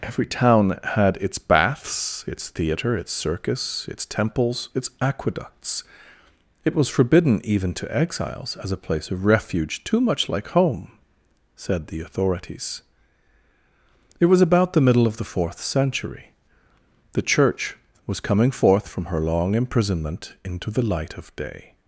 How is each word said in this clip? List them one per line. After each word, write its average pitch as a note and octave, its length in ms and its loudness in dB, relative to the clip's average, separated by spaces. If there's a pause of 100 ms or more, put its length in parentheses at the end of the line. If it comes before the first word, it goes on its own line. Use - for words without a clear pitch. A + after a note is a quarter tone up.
Every - 220 -2
town A2 580 4
had G2 340 2
its - 200 -6
baths, - 880 0
its - 220 -10
theatre, E2 480 -2
its - 140 -8
circus, - 760 -4
its - 180 -10
temples, A#2+ 680 -2
its C3 160 -4 (100)
aqueducts. - 840 -6 (840)
It D#3 80 0
was D3+ 160 2
forbidden C#3 540 4
even F#2+ 320 0
to - 220 -6
exiles - 640 -4
as F#2+ 80 -6
a F#2 60 -2
place - 340 -4
of F#2 140 -4
refuge G2 580 2
too A3+ 180 0
much A3+ 280 0
like G2 200 -4
home, C#3+ 440 2 (640)
said E2+ 320 -4
the D#2+ 120 -8
authorities. - 800 -4 (1400)
It E3+ 60 6
was F#3 140 6
about F3+ 320 4
the D#3 80 6
middle A#2+ 260 6
of G#2+ 100 -2
the - 140 -6
fourth E2+ 300 -2
century. - 720 -4 (800)
The - 100 0
Church - 540 0 (300)
was G2+ 140 -4
coming A2+ 320 2
forth G2+ 340 4
from E2+ 200 -8
her E2+ 140 -2
long E2+ 340 0
imprisonment G2 880 -2
into F2+ 260 -6
the B2 120 0
light E2 340 -2
of - 180 -16
day. - 400 -12 (120)